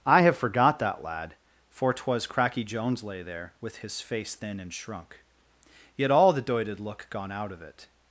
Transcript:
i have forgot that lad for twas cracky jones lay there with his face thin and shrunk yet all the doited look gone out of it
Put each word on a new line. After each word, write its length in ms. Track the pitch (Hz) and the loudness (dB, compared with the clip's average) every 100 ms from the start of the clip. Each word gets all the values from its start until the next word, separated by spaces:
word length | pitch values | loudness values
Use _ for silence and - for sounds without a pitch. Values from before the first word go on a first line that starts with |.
i 160 | 135 165 | 8 8
have 160 | 175 - | 8 4
forgot 420 | 120 120 131 151 | 0 4 4 4
that 240 | 107 85 | -2 -2
lad 320 | 78 82 82 - _ _ _ | -8 -8 -8 -14 _ _ _
for 220 | - 131 | -2 -2
twas 340 | 123 - 120 - | 0 -2 -2 -2
cracky 360 | - 123 123 | 0 0 0
jones 400 | 107 113 120 120 | -6 -4 -2 -2
lay 180 | 104 95 | -6 -10
there 320 | 87 87 87 _ | -10 -10 -12 _
with 160 | 113 - | -12 -10
his 240 | 104 - | -12 -12
face 340 | - 117 104 | -6 -6 -6
thin 240 | - 107 101 | -10 -10 -10
and 140 | 87 | -10
shrunk 500 | - - 98 82 - _ _ _ _ _ - - | -12 -12 -14 -14 -20 _ _ _ _ _ -20 -18
yet 160 | - 135 | -4 4
all 220 | 143 190 | 6 6
the 80 | 147 | 4
doited 380 | 120 117 107 104 | 0 0 -2 -4
look 280 | 104 104 - | -8 -10 -10
gone 220 | 107 95 | -8 -6
out 200 | 101 104 | -6 -6
of 100 | 90 | -8
it 260 | 78 - - _ _ | -16 -18 -20 _ _